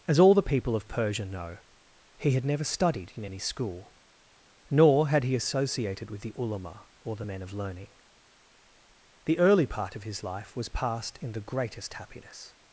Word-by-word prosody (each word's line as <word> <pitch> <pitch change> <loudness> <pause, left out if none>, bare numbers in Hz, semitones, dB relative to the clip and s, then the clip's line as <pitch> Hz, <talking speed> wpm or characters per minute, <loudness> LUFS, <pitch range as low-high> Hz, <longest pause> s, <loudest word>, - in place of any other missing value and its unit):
As 155 0 +4
all 190 +2 +12
the 200 -1 +5
people 125 -4 0
of 105 -1 -4
Persia 105 -2 -2
know, 90 -3 -10 0.6
he 145 - +2
had 130 0 +1
never 145 +2 0
studied 155 - 0
in 110 - -9
any 95 -1 -10
school, 100 -4 -5 0.8
nor 150 0 +7
had 150 -2 +4
he 130 +1 0
associated 120 -6 -2
with 105 -1 -10
the 115 -1 -9
Ulama 105 -9 -7
or 110 -1 -7
the 115 - -8
men 95 -2 -8
of 95 +1 -12
learning. 100 -2 -8 1.4
The 160 +2 +1
early 180 -4 +7
part 105 -4 -6
of 105 - -11
his 105 -2 -8
life 95 +3 -9
was 120 -3 -5
passed 115 -2 -4
in 125 - -8
the 110 - -6
greatest 120 +1 -6
happiness. - - -15
115 Hz, 180 wpm, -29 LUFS, 100-140 Hz, 1.4 s, all